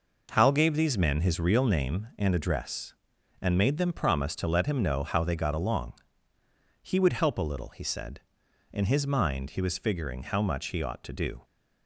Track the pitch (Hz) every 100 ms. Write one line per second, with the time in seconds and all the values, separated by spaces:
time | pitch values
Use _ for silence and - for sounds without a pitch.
0 | _ _ - - 123 143 160 151 160 120
1 | 78 73 87 82 85 110 131 82 65 87
2 | 113 - 101 90 87 69 - - - _
3 | _ _ _ _ 92 90 107 151 175 -
4 | 131 76 69 - 85 85 104 139 90 69
5 | 73 85 82 82 78 76 98 101 60 -
6 | _ _ _ _ _ _ _ _ - 185
7 | 185 123 160 - 80 67 57 - - -
8 | 55 73 _ _ _ _ _ 101 98 143
9 | 139 139 82 67 67 - 92 - 113 90
10 | 73 64 - 98 104 67 - 87 67 -
11 | - 65 73 55 _ _ _ _